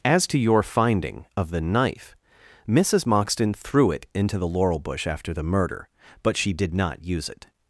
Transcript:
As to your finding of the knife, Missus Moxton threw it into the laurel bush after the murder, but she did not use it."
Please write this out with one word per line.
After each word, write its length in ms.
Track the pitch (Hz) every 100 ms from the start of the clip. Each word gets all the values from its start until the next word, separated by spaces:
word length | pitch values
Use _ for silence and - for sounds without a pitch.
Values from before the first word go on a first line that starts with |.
As 220 | - 175 -
to 120 | 143
your 240 | 113 110
finding 600 | 101 - 117 104 67 52 -
of 160 | - 82
the 80 | 85
knife, 560 | 80 110 127 - - _ _ _ - - -
Missus 380 | 123 196 202
Moxton 500 | 123 104 101 - 107
threw 360 | 101 - 139 117
it 140 | 76 -
into 240 | 95 101 101
the 100 | 87
laurel 320 | 90 92 80
bush 280 | 76 - 85
after 260 | 76 -
the 120 | 80
murder, 440 | 78 98 87 - - _ - -
but 140 | 113 -
she 160 | 101
did 220 | 85 92
not 280 | 90 90 67
use 280 | 85 85 -
it." 180 | - - _